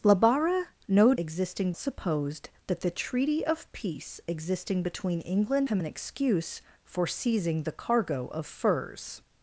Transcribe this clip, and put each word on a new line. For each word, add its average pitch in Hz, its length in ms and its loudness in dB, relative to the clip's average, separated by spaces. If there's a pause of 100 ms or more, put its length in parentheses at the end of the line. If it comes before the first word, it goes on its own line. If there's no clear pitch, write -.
La 208 120 8
Barre 302 540 4 (180)
no 208 300 8
existing 180 580 -2
supposed 151 760 -4 (180)
that 170 140 -2
the 175 100 0
treaty 294 520 -2
of - 280 -2
peace - 560 -8
existing 175 560 -2
between 175 380 -2
England 226 460 0
him 214 120 0
an 175 80 0
excuse - 800 -2 (220)
for 180 200 -2
seizing 170 600 0
the 151 80 -4
cargo 156 560 0
of - 180 -6
furs. - 760 -2 (220)